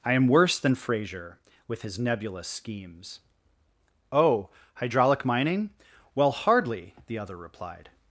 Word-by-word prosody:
I 125 - +1
am 130 0 +5
worse 170 +7 +6
than 135 -2 +1
Fraser 95 -8 -6 0.3
with 115 -1 -8
his 105 -2 -9
nebulous 110 -7 -4
schemes!" 95 -5 -11 0.9
"Oh, - - +3 0.2
hydraulic 130 +3 +2
mining? 155 - 0 0.5
Well, 140 0 +4
hardly!" 115 - 0
the 115 -2 -8
other 100 -3 -11
replied. 85 -1 -15
115 Hz, 125 wpm, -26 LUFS, 95-130 Hz, 0.9 s, worse